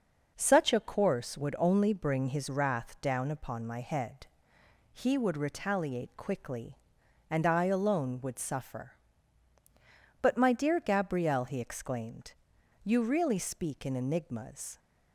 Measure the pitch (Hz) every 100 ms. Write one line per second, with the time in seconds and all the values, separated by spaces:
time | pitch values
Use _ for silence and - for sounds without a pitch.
0 | _ _ _ - - 285 - 226 - -
1 | 202 123 - - 143 - 170 196 208 196
2 | 147 135 135 143 131 135 143 120 - -
3 | 139 127 135 151 - 117 113 117 127 151
4 | 113 131 - _ _ _ - _ _ -
5 | 247 277 220 151 143 - 196 202 151 123
6 | 127 - - 190 - 123 113 - _ _
7 | _ _ _ 160 165 170 180 190 202 190
8 | 131 127 131 117 - 135 - - - _
9 | _ _ _ _ _ _ _ _ - -
10 | - _ 254 - 254 240 285 339 - 196
11 | 190 180 165 135 127 135 117 - - 123
12 | 113 - - - _ _ _ _ 196 240
13 | 226 302 330 190 - - 170 - 139 131
14 | 127 165 156 117 127 - - - _ _
15 | _